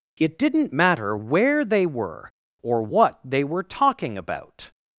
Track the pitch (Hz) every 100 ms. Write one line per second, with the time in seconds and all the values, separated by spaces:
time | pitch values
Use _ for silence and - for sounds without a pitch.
0 | _ _ 156 - 294 311 294 131 180 131
1 | 104 104 107 160 254 294 233 208 180 127
2 | 92 64 - _ _ _ 117 117 107 175
3 | 196 - 131 135 143 175 180 - 277 -
4 | 139 98 87 73 73 - - _ _